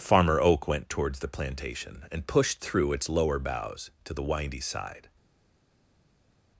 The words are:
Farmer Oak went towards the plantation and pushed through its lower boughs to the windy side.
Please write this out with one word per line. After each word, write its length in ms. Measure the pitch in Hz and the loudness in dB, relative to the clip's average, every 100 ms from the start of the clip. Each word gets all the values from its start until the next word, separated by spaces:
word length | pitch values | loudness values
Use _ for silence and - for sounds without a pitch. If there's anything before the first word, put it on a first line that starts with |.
Farmer 400 | - 98 85 76 | 6 6 6 6
Oak 260 | 85 80 - | 6 4 2
went 220 | 73 - | -4 -2
towards 300 | - 71 69 | -4 -4 -4
the 80 | - | -8
plantation 800 | - 69 67 67 - - - - | -6 -6 -6 -8 -10 -12 -14 -10
and 140 | 82 | -8
pushed 340 | - 147 135 - | 2 4 4 -2
through 320 | - 95 71 | -2 0 2
its 180 | 71 - | 0 0
lower 300 | 80 80 71 | 2 2 0
boughs 520 | 69 60 53 - - _ - | -2 -6 -6 -10 -14 _ -10
to 80 | |
the 80 | 71 | -6
windy 400 | 71 76 71 65 | -2 -2 -4 -6
side. 480 | - 50 50 50 - _ _ _ _ _ _ _ _ _ _ _ _ _ _ | -6 -6 -8 -12 -20 _ _ _ _ _ _ _ _ _ _ _ _ _ _